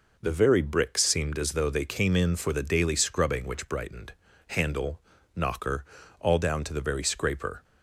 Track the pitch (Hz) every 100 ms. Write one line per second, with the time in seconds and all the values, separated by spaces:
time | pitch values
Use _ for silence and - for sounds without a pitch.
0 | _ _ 85 80 117 110 73 80 - -
1 | - - 76 73 73 78 76 71 69 -
2 | 98 90 87 87 - 73 69 82 85 76
3 | - - 78 69 62 62 - 67 58 60
4 | - - _ _ _ - 76 71 67 71
5 | _ _ _ - 69 - 65 69 - -
6 | - _ - 85 80 78 76 76 69 67
7 | - - 71 71 50 50 _ _